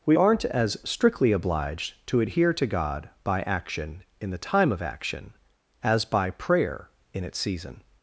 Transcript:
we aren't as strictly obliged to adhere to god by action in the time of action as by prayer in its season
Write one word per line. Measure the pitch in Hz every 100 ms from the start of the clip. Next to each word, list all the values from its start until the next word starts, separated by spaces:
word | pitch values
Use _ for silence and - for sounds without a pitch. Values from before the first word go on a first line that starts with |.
we | -
aren't | 160 196 226
as | - 127 113 -
strictly | - - 233 - 127
obliged | 98 90 80 71 80 - - -
to | 123
adhere | 104 - 170
to | 165 123
god | 92 76 71 85 _
by | 101 95
action | - 92 - - 78 85 - _
in | 101
the | 90
time | - 196 175
of | 90
action | 82 - - - - - _ _ _ _
as | 113 113
by | - 104 92
prayer | - - 175 98 65 - _ _
in | 98
its | 90 -
season | 107 90 82 62 _ _